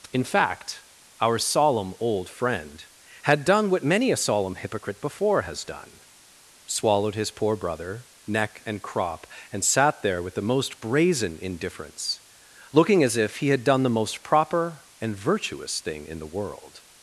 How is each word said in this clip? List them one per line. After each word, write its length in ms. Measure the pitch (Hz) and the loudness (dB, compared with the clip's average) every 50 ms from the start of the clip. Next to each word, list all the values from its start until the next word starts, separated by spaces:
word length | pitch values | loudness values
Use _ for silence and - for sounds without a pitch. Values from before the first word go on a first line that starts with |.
| - - | -14 -2
In 120 | - 127 127 | -2 -2 -2
fact, 600 | - - 202 170 95 90 - - - - - - - - - - - - - | 2 2 2 2 2 -2 -8 -10 -14 -14 -14 -18 -20 -20 -20 -20 -20 -4 0
our 180 | 110 117 117 110 | 2 2 2 2
solemn 560 | - - - 160 147 151 127 110 98 95 92 - | 0 0 2 4 4 4 4 2 -2 -4 -6 -2
old 300 | 113 120 110 95 90 - | -2 0 0 -2 -4 -6
friend 560 | - - 123 123 120 90 76 73 73 - - - - - - - - - - | -6 -4 -2 -2 -2 -2 -6 -10 -16 -18 -20 -20 -20 -20 -20 -20 -20 -4 2
had 220 | - 147 151 135 | 2 2 4 4
done 240 | 170 196 214 214 196 | 4 4 4 4 2
what 140 | 185 180 - | 0 2 2
many 280 | 139 175 214 262 240 | 2 2 4 4 2
a 60 | 151 | 2
solemn 380 | - - - 110 104 95 95 92 | 2 2 2 2 2 2 0 -4
hypocrite 460 | - - 101 - 107 - - 98 - | -6 -8 -8 -8 -6 -6 -8 -8 -6
before 420 | - 147 - - 196 214 202 151 104 | -8 -10 -4 -2 0 2 2 2 0
has 220 | 87 76 - - | -2 -8 -10 -10
done, 360 | - 73 - - - - - - - - - - - - - - - - - - | -10 -12 -12 -14 -18 -20 -20 -20 -20 -20 -20 -20 -20 -20 -20 -20 -20 -20 -20 -10
swallowed 500 | - - - - 113 104 101 101 107 98 | -8 -6 2 4 4 4 4 2 0 -2
his 160 | 110 107 - | -2 -4 -4
poor 260 | - - 110 107 110 | -2 -2 0 0 0
brother, 500 | 95 95 87 80 78 85 90 98 120 123 - - - - | 0 -2 -6 -6 -6 -8 -10 -10 -10 -14 -20 -20 -16 -6
neck 380 | - 104 110 107 104 - - - | -2 0 0 0 -2 -6 -12 -8
and 160 | 113 107 101 | -8 -8 -8
crop, 460 | - - - 113 95 85 82 - - - - - - - | -8 -4 -2 -2 -2 -2 -4 -8 -12 -18 -20 -20 -14 -10
and 140 | - 98 - | -6 -4 -2
sat 380 | - - 135 139 151 147 - - | 0 2 4 4 4 2 0 -2
there 200 | 101 92 87 87 | -2 0 0 -4
with 120 | 92 - | -4 -4
the 60 | 110 | -4
most 400 | 98 107 127 135 127 - - - | -2 0 0 0 -2 -4 -8 -10
brazen 560 | - 110 120 147 165 180 175 123 113 87 80 - | -6 0 2 2 4 2 2 0 -2 -4 -4 -6
indifference, 840 | 92 95 92 80 95 90 - - 78 73 - - - - - - - - - - - - - - - - - | -8 -8 -6 -6 -6 -8 -8 -10 -16 -14 -12 -10 -6 -6 -8 -8 -10 -20 -20 -20 -20 -20 -20 -20 -18 4 4
looking 300 | 147 165 - 208 180 143 | 6 6 8 6 6 6
as 140 | 123 110 | 4 4
if 200 | 117 107 104 - | 2 0 0 0
he 120 | - 151 139 | -2 2 2
had 140 | 139 131 113 | 2 2 4
done 200 | 143 135 131 131 | 4 4 4 4
the 60 | 127 | 2
most 340 | 117 110 110 104 - - - | 2 2 0 -2 -4 -10 -2
proper 600 | - 156 151 156 - - 170 165 170 165 143 - - - - | 2 4 4 4 2 0 -2 -2 -2 -6 -12 -20 -20 -12 -6
and 160 | 110 113 104 | -6 -6 -6
virtuous 640 | 98 98 139 202 214 - - - 69 69 - - - | -2 0 0 0 0 -2 -8 -8 -10 -8 -8 -8 -6
thing 260 | - 87 78 76 73 | -6 -6 -8 -8 -10
in 120 | 80 80 80 | -10 -10 -10
the 80 | 78 | -10
world. 560 | 78 80 98 104 87 69 - - - - - - - - - | -6 -6 -6 -6 -6 -8 -12 -16 -20 -20 -20 -20 -20 -20 -20